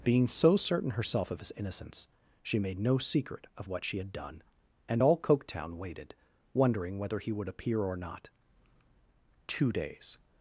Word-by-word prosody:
Being 125 Hz, +1 st, +4 dB
so 160 Hz, -, +7 dB
certain 175 Hz, -8 st, +4 dB
herself 115 Hz, -3 st, 0 dB
of -, -, -7 dB
his -, -, +1 dB
innocence, 95 Hz, -3 st, -4 dB, 0.3 s
she 115 Hz, -, -1 dB
made 95 Hz, -2 st, -4 dB
no 125 Hz, +5 st, +2 dB
secret 135 Hz, +2 st, +2 dB
of 100 Hz, -, -13 dB
what 90 Hz, -1 st, -7 dB
she 100 Hz, -, -3 dB
had 95 Hz, +1 st, -9 dB
done, 80 Hz, +3 st, -11 dB, 0.5 s
and 115 Hz, +3 st, +1 dB
all 155 Hz, +6 st, +7 dB
Coketown 90 Hz, -, -1 dB
waited, 85 Hz, -3 st, -12 dB, 0.4 s
wondering 105 Hz, -8 st, +1 dB
whether 100 Hz, +1 st, -4 dB
he 105 Hz, +3 st, -6 dB
would 105 Hz, -3 st, -5 dB
appear 110 Hz, +4 st, -3 dB
or 95 Hz, -2 st, -3 dB
not. 90 Hz, -2 st, -12 dB, 1.2 s
Two -, -, +2 dB
days -, -, -6 dB
105 Hz, 165 wpm, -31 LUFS, 95-125 Hz, 1.2 s, so